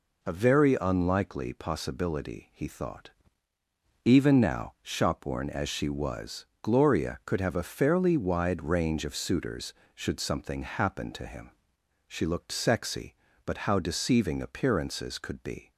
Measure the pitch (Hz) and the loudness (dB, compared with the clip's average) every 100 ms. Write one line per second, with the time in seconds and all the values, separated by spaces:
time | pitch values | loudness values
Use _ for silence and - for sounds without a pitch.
0 | _ _ - 87 123 139 147 127 92 92 | _ _ -8 2 4 6 6 4 2 2
1 | 87 95 98 69 62 - - 80 - 62 | 4 2 0 -6 -8 -6 -6 -4 -6 -4
2 | 87 76 62 52 - _ 73 - 62 - | -2 -2 -6 -12 -16 _ -10 -8 -10 -10
3 | - _ _ _ _ _ _ _ _ _ | -20 _ _ _ _ _ _ _ _ _
4 | 113 135 139 135 98 60 55 _ - - | 6 8 8 6 6 0 -8 _ -12 0
5 | 98 - 73 64 71 71 73 - 76 71 | 0 0 -4 -4 -4 -4 -4 -2 -4 -2
6 | 73 57 55 - - _ - 123 147 101 | -4 -6 -10 -14 -16 _ 0 2 4 2
7 | 62 64 - 110 92 87 87 - 139 180 | 0 -8 -6 -2 0 -2 -6 0 2 2
8 | 180 160 90 87 87 87 73 87 80 78 | 2 2 2 0 0 -2 0 2 2 0
9 | 73 - - 87 57 57 - - _ - | -4 -8 -2 -2 -2 -10 -12 -16 _ -6
10 | - 76 - 71 - 69 67 - 98 - | -4 -4 -4 -4 -4 -8 -6 -2 -2 -2
11 | 58 - - 65 58 _ _ _ _ _ | -10 -10 -12 -12 -18 _ _ _ _ _
12 | _ - 85 85 - - - 113 - - | _ -4 -2 -2 -6 -2 2 0 0 -10
13 | 73 _ _ _ - - - 98 87 - | -12 _ _ _ -8 -4 0 0 0 -4
14 | - 120 92 69 64 - 139 95 67 - | 2 2 2 -4 -6 -4 0 0 -2 -8
15 | 62 - - 71 - 57 _ | -10 -10 -10 -10 -10 -12 _